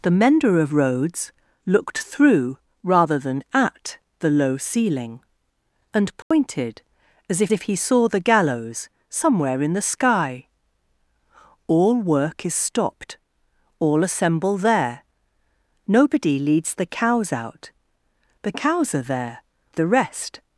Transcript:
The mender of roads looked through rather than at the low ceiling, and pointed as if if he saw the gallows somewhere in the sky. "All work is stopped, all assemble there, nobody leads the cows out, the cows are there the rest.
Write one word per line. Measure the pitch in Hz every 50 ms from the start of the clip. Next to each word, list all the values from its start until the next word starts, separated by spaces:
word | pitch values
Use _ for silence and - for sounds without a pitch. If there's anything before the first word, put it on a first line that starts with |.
| -
The | 185
mender | 175 190 220 262 302 320 302 226 185 165
of | 156 139 147
roads | 147 139 131 127 127 139 170 - - - - _ _ _ _ _ _ _
looked | 185 185 208 - - - -
through | - - - - 285 294 233 151 123 123 135 _ _ _ _ _
rather | - 175 185 175 170 156 156 139
than | 135 135 131 139 - _ -
at | 269 262 - _ _ _ - - _ _ _ _
the | _ - 160
low | 147 147 139 135 131
ceiling, | 135 - - - 233 226 208 151 131 120 113 113 120 _ _ _ _ _ _ _ _ _ _ _ _ _ _ -
and | 214 202 185 _
pointed | - - _ 320 311 262 - - 151 123 117 - - _ _ _ _ _ _ _ _ _ -
as | 190 165
if | 214 175
if | 220 185
he | - - 202
saw | 170 - - 254 247 233 226
the | - 196
gallows | 175 - 226 214 180 143 123 117 113 117 117 - - - _ _ _ _
somewhere | - - - 320 254 180 143 131 131 131
in | 147 151
the | 175 202 -
sky. | - - _ - 254 226 190 160 135 127 127 - _ _ _ _ _ _ _ _ _ _ _ _ _ _ _ _ _ _ - - _ _ _ _ -
"All | 165 165 180 214 240
work | 247 208 175 151 139 139 156 - - -
is | 175 -
stopped, | - - - _ 240 190 113 _ _ - - - _ _ _ _ _ _ _ _ _ _ _ _ _
all | 170 156 147 156
assemble | 180 180 - - 190 170 165 160 165 196 202
there, | 190 185 226 226 196 139 120 120 - _ _ _ _ _ _ _ _ _ _ _ _ _ _ _ _ _
nobody | - 196 240 285 277 - - - 160 139 135
leads | 143 147 151 165 160 - -
the | - 180 -
cows | - - 233 233 240 233 214 -
out, | 143 117 113 113 - _ - - _ _ _ _ _ _ _ _ _ _ _ _ _ _
the | - 208
cows | - - - 294 330 349 311 -
are | - 143 123
there | 131 135 127 123 120 117 - _ _ _ _ _ _ _
the | 165 160
rest. | 170 226 262 233 - - - - - - - _ _ _